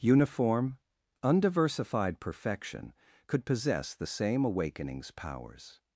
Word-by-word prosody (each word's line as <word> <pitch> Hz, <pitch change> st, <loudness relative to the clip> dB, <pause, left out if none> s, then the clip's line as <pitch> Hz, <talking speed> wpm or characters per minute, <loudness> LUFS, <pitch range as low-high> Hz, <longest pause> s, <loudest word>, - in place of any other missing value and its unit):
Uniform, 130 Hz, -1 st, +4 dB, 0.4 s
undiversified 145 Hz, -, +3 dB
perfection -, -, -6 dB, 0.4 s
could 140 Hz, -4 st, -1 dB
possess 130 Hz, -5 st, 0 dB
the -, -, -7 dB
same 115 Hz, +6 st, +1 dB
awakenings 75 Hz, -, -3 dB
powers. 65 Hz, -3 st, -12 dB
125 Hz, 90 wpm, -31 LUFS, 95-140 Hz, 0.4 s, Uniform